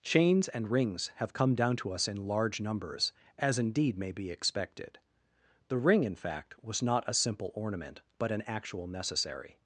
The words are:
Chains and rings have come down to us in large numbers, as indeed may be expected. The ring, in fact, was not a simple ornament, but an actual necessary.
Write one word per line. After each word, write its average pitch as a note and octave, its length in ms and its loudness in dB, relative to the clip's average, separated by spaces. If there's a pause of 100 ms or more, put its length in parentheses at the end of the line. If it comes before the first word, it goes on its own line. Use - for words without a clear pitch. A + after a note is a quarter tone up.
Chains F3+ 460 6
and A2 240 -4
rings A2+ 440 0
have - 180 -4
come C3 200 4
down A#2+ 240 2
to G2 140 -4
us F#2 160 -2
in G2+ 200 -6
large G#2+ 320 0
numbers, G#2 540 -2 (240)
as C3+ 220 0
indeed A#2 380 0
may F#2+ 140 -4
be F#2 200 -6
expected. - 680 -6 (720)
The C3 100 0
ring, E3+ 260 6
in F#2+ 120 -2
fact, D#2 480 -6
was A2+ 180 -4
not A#2+ 260 2
a A#2+ 60 -2
simple G#2 400 -2
ornament, G2 480 -6 (160)
but A2+ 140 0
an G#2+ 120 -2
actual G#2 440 -6
necessary. F2+ 800 -6